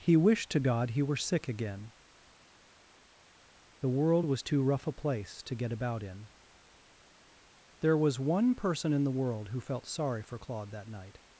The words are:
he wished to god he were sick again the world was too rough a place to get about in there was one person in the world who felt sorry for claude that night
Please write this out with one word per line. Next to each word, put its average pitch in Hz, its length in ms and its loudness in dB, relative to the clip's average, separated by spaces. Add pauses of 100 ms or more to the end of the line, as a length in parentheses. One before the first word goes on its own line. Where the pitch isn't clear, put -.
he 170 140 8
wished 202 320 4
to 160 100 2
god 123 300 2
he 131 140 0
were 143 120 0
sick - 320 -2
again 107 460 -8 (1900)
the 135 80 0
world 160 380 4
was 139 180 0
too 143 220 2
rough 135 240 0
a 151 40 -4
place 123 520 -4
to - 100 -6
get 117 180 -4
about 117 300 -4
in 98 280 -12 (1500)
there 160 160 4
was 151 220 2
one 190 380 2
person 165 360 0
in 143 120 2
the 139 80 0
world 120 380 -2
who 123 100 -4
felt 123 260 -6
sorry 127 380 -4
for 117 160 -12
claude 104 320 -8
that 104 160 -12
night 101 320 -14 (200)